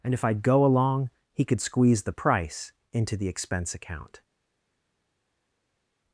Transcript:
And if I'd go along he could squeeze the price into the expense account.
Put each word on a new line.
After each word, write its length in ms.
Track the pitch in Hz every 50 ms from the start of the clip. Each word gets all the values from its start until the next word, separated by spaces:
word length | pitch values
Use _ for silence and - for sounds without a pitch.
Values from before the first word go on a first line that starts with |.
| -
And 100 | 123 127
if 100 | 120 -
I'd 180 | 113 110 107
go 240 | 104 127 131 139 143
along 440 | 135 131 127 131 135 135 135 135 123 _ _ _ _ _
he 120 | - 135
could 160 | - 131 110
squeeze 420 | - - - 127 127 123 120 107 -
the 80 | 101
price 640 | 87 - - 151 127 98 82 80 - - - - _ _ _ _
into 240 | - 120 110 - 110
the 120 | 98 101
expense 480 | 92 87 - - _ - 90 87 - -
account. 440 | - - - 82 73 62 - - - _ _ _ _ _ _ _ _ _ _ _ _ _ _ _ _ _ _ _ _ _ _ _ _ _ _ _ _ _ _ _ _ _ _ _ _ _ _